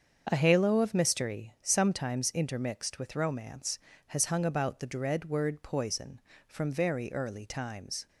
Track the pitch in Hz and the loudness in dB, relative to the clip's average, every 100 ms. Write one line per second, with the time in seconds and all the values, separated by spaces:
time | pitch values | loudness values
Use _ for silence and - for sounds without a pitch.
0 | _ _ - 147 160 180 202 220 220 190 | _ _ -2 4 6 6 6 4 4 2
1 | 165 - 120 104 110 _ - - 196 - | 2 2 -2 -4 -10 _ 0 4 4 2
2 | 127 127 123 165 151 127 127 110 - - | -2 0 0 0 -2 0 -2 -4 -8 -8
3 | 131 156 160 131 107 131 - - - - | -6 -2 -2 -2 -8 -8 -8 -8 -12 -20
4 | _ 147 - 170 170 147 135 - 127 131 | _ -2 0 2 2 2 0 -2 -8 -4
5 | 135 160 160 151 151 147 - 147 117 - | -2 -2 -2 0 0 -2 -4 -2 -2 -4
6 | - 135 _ - _ - 151 139 175 135 | -8 -16 _ -20 _ -4 -2 2 0 0
7 | 120 - 123 104 107 139 120 104 95 - | -2 -4 -4 -6 -8 -8 -8 -10 -10 -10
8 | - _ | -10 _